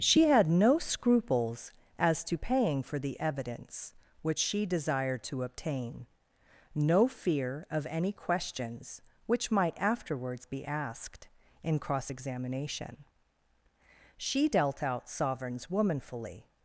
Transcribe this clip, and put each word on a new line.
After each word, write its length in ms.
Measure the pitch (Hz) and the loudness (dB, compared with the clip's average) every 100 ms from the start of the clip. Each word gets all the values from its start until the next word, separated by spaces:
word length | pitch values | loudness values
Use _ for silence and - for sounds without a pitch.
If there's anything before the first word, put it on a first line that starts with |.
She 220 | - 320 | 6 6
had 260 | 320 269 160 | 8 6 6
no 300 | 170 220 311 | 6 6 4
scruples 920 | - - 240 240 - 123 113 117 - - _ - | 0 0 4 4 4 0 0 -4 -12 -16 _ 0
as 240 | 170 160 | 2 2
to 120 | - | -2
paying 500 | 165 - 262 208 139 | -4 0 2 2 0
for 160 | - 143 | -2 -4
the 200 | 139 - | -4 -2
evidence 760 | 160 139 127 120 - - - - _ _ | -4 -2 -6 -8 -10 -10 -10 -16 _ _
which 180 | 160 156 | -4 -2
she 260 | - 202 208 | 0 0 0
desired 580 | 175 151 135 135 127 | 0 0 0 0 -2
to 200 | - 131 | -4 -4
obtain, 640 | 127 - 165 139 120 120 120 _ _ _ _ - _ | -4 -4 -4 -4 -4 -10 -16 _ _ _ _ -20 _
no 360 | 151 151 175 254 | 0 4 6 4
fear 580 | - 190 147 127 143 - | 2 0 0 0 -4 -4
of 160 | 156 143 | -4 -2
any 280 | 160 185 | -2 -2
questions 880 | 208 - 185 - - 117 123 - - - _ - | -4 -2 -2 -2 -6 -6 -6 -10 -14 -16 _ -2
which 260 | 240 - | 0 2
might 260 | 214 170 - | 2 2 0
afterwards 680 | 196 233 - 139 127 123 - | -2 -2 -4 -4 -4 -6 -8
be 180 | 135 | -8
asked 640 | - 151 131 113 - - - - _ _ | -6 -4 -6 -8 -12 -14 -20 -20 _ _
in 160 | - 151 | -2 -2
cross 320 | - 139 - | 0 -2 -2
examination. 880 | 131 131 127 127 131 147 - - - - _ _ _ _ _ _ _ _ - - - | -8 -6 -4 -4 -4 -6 -8 -10 -12 -20 _ _ _ _ _ _ _ _ -20 -20 -10
She 320 | - 269 294 | -2 2 4
dealt 360 | 196 143 - | 4 2 0
out 260 | 143 123 - | -2 -2 -6
sovereigns 600 | - 139 131 127 123 - | -2 -2 0 -4 -6 -4
womanfully 760 | 190 208 143 - 123 107 90 - _ | 0 2 0 -4 -8 -8 -12 -20 _